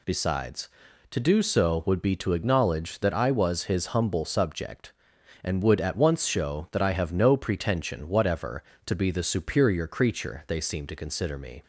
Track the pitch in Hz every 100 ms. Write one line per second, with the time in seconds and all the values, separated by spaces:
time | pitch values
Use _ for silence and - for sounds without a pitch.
0 | - 90 - 71 64 - - _ - _
1 | _ 127 123 214 202 - 85 82 87 92
2 | 98 95 - 87 107 131 107 80 85 -
3 | 101 87 127 131 87 87 - 90 - 117
4 | 113 87 78 - 85 - - - - _
5 | _ _ _ - 92 95 107 101 90 85
6 | 156 165 - 104 73 76 90 95 98 90
7 | 85 87 120 139 - 98 - 90 - 62
8 | 73 101 98 82 62 62 _ _ - 90
9 | 95 85 82 95 - 143 131 90 82 -
10 | 123 - - 73 - 82 - 80 71 78
11 | 76 - 87 69 64 64